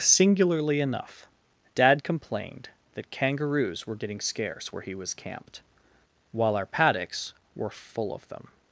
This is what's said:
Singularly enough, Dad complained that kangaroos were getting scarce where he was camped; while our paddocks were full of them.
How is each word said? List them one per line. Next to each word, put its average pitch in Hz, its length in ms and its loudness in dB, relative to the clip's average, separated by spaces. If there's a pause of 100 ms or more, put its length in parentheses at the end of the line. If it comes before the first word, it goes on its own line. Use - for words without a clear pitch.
Singularly 175 760 4
enough, 127 460 -4 (480)
Dad 135 280 8
complained - 680 -6 (260)
that - 160 -10
kangaroos 139 760 -2
were 113 100 -6
getting 104 240 -6
scarce - 520 -6
where 92 120 -10
he 95 120 -8
was 95 180 -8
camped; - 480 -14 (720)
while 110 240 2
our 98 120 -2
paddocks 117 680 -2 (220)
were 104 160 -6
full - 420 -8
of - 160 -14
them. - 180 -16 (240)